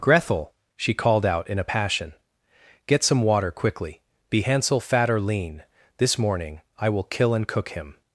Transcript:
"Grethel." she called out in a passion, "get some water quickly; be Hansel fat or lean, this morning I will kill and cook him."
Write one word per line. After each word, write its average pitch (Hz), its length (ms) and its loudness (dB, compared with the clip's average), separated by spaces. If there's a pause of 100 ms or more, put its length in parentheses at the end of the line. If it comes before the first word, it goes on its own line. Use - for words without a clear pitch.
"Grethel." 131 540 2 (200)
she - 200 -2
called 110 320 2
out 85 200 -2
in 101 120 -4
a 92 100 -4
passion, 95 480 -4 (720)
"get 143 160 2
some 131 180 2
water 104 300 2
quickly; 87 500 -4 (300)
be 107 120 2
Hansel 131 380 0
fat 120 300 2
or 110 140 0
lean, 95 420 -4 (320)
this - 220 0
morning 87 420 -2 (180)
I 110 120 0
will 101 140 -2
kill 120 280 0
and 110 160 -2
cook - 220 -4
him." 73 260 -12 (180)